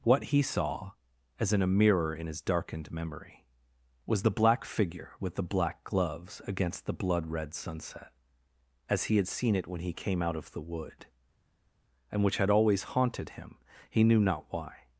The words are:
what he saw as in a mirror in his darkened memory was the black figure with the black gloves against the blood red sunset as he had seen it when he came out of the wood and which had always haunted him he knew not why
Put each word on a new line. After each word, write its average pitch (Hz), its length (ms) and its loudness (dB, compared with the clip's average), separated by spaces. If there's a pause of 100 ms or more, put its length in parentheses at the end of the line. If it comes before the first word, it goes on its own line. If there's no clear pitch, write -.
what 123 220 4
he 143 160 2
saw 82 520 -4 (460)
as 107 140 0
in 98 80 4
a 95 60 2
mirror 92 480 4
in 82 100 -8
his 80 160 -8
darkened 85 500 -2
memory 80 540 -8 (640)
was 101 160 0
the 107 100 2
black 113 340 2
figure 85 540 -4
with 92 160 -4
the 95 80 -2
black 87 400 -2
gloves 87 640 -4
against 90 380 -4
the 95 80 -4
blood 85 340 -2
red 78 260 -6
sunset - 600 -12 (760)
as 104 160 0
he 107 120 2
had 95 100 2
seen 113 300 0
it 90 100 -2
when 87 140 -6
he 87 120 -4
came 90 300 -2
out 82 140 0
of - 160 -8
the 82 80 -6
wood 80 460 -8 (1040)
and 104 140 0
which 101 140 2
had 98 100 2
always 104 460 2
haunted 123 360 0
him - 280 -14 (320)
he 113 140 4
knew 113 160 6
not 90 280 2
why 78 380 -8 (140)